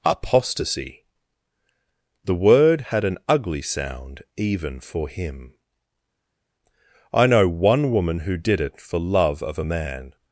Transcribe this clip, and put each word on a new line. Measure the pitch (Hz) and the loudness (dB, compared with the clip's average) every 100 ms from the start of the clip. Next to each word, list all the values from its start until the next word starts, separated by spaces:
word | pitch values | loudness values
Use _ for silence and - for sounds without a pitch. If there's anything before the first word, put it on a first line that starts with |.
"Apostasy!" | 82 73 - 127 - - 78 - 65 - _ _ _ _ _ _ _ _ _ _ _ _ | -2 -2 0 0 0 -8 -8 -8 -10 -16 _ _ _ _ _ _ _ _ _ _ _ _
The | - | -4
word | 90 98 123 156 160 | 2 6 8 6 2
had | 123 110 | -2 -2
an | 101 92 - | -2 -4 -2
ugly | 147 95 76 | -2 0 -6
sound | - - 69 65 65 69 - | -6 -8 -8 -10 -14 -16 -16
even | - 104 98 76 65 | -6 -4 -2 -6 -10
for | - 85 73 | -8 -8 -6
him. | - 85 67 65 _ _ _ _ _ _ _ _ _ _ _ _ _ _ _ _ | -8 -10 -10 -18 _ _ _ _ _ _ _ _ _ _ _ _ _ _ _ _
"I | - 127 | 2 4
know | 117 92 | 6 4
one | 85 98 131 143 | 4 4 4 2
woman | 113 85 82 | 0 0 -2
who | 80 | -4
did | 90 110 95 | -2 0 0
it | 71 - | -2 -8
for | - 87 | -6 -4
love | 87 95 80 76 | 0 2 2 0
of | 78 78 | -8 -6
a | |
man." | 80 82 73 65 67 _ _ | -4 -4 -6 -10 -14 _ _